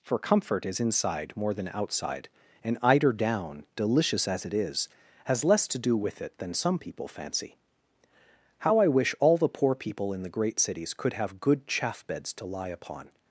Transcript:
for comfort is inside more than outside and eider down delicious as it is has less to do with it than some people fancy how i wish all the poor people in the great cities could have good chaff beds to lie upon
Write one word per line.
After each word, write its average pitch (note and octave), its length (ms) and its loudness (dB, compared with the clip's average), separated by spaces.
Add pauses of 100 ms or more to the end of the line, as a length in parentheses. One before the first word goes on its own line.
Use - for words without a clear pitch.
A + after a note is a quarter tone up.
for - 160 -2
comfort - 480 0
is F#2+ 140 -6
inside F#2 560 -2
more G#2 180 -2
than F#2+ 200 -6
outside D#2 540 -6 (360)
and A#2 180 -2
eider C3+ 320 6
down G2+ 520 -2 (100)
delicious A#2 520 2
as F#2+ 180 -4
it F2+ 80 -6
is G2 360 -2 (360)
has C3 200 0
less G3+ 240 4
to C3 100 -4
do A#2+ 160 2
with G#2 260 -4
it - 180 -10
than F2+ 140 -6
some F3 260 0
people - 280 -10
fancy - 500 -10 (1000)
how A3 200 4
i G3+ 80 6
wish C3 320 4
all D#3+ 180 6
the D#3+ 120 2
poor C3 260 2
people G2+ 380 -4
in F#2 100 -6
the F#2 60 -8
great A2 300 -2
cities E2 340 -4
could - 200 -2
have G2 260 -6
good C#3 280 2
chaff - 380 -4
beds - 280 -8
to - 120 -10
lie F#2+ 240 -6
upon - 420 -12 (200)